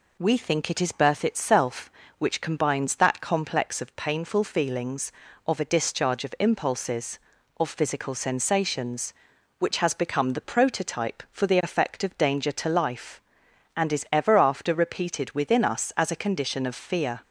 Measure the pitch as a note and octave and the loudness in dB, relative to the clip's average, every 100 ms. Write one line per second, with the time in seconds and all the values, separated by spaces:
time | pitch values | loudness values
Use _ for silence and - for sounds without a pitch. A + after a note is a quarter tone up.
0 | _ _ F3+ B3 - D#3 - E3+ F3+ - | _ _ 0 2 0 -2 -2 -2 -2 4
1 | D3 D3 - - - G#3 B2+ - - - | 2 4 -2 -2 4 4 4 -4 -16 -20
2 | - _ D#3 - - D#3+ D3+ C#3 C#3 - | -20 _ -4 -2 -4 0 0 2 -2 4
3 | F#3 - - E3 D#3 D#3+ - - B2 - | 2 2 -2 -2 0 -2 -2 -6 -10 -6
4 | - D#3 E3 G#3 G#3+ F3 C3+ B2+ B2 C#3 | -4 -4 -2 -2 0 0 0 -2 -4 -6
5 | - - - - - D#3 D3+ E3 - - | -8 -10 -20 -8 -4 -2 2 0 0 -2
6 | C3+ B2 C3 - G#3+ A3 C#3+ B2+ - A#2 | -2 -2 -6 -2 0 2 -2 -2 -4 -6
7 | - - _ _ _ _ D#3+ - C#3+ C#3 | -6 -12 _ _ _ _ -4 0 -2 -2
8 | - C3 C3+ B2+ - G3 G3 - B2 B2 | -6 -6 -4 -2 2 2 0 -4 -6 -6
9 | - _ _ _ _ _ F3+ - E3+ - | -8 _ _ _ _ _ -2 2 0 0
10 | - - B2+ B2+ - - C4 - F#3 - | -2 0 0 -2 -2 2 2 2 -6 -4
11 | A#2 - - - F#3+ F3+ F3 - - - | -6 -6 -20 -4 2 2 2 0 0 -2
12 | F#3+ - C#3+ C#3+ C#3+ - D#3+ E3+ C#3+ B2 | -6 2 2 2 -2 -2 0 2 0 -4
13 | - - _ _ _ _ _ - D#3 D3 | -14 -20 _ _ _ _ _ -2 0 -2
14 | - D3+ D3+ G#3+ C3+ C3+ - E3 E3+ - | 0 0 4 6 6 2 -2 0 0 0
15 | F3 - C3+ C#3+ C#3+ A#3+ D#3 A2+ - - | -6 -4 -4 -2 2 2 2 0 -4 -2
16 | E3 E3 G#3 F3 C3+ C#3 B2+ - - F3 | -2 -2 -2 -2 -2 -2 -4 -6 -4 -2
17 | C3+ A#2+ _ | -2 -6 _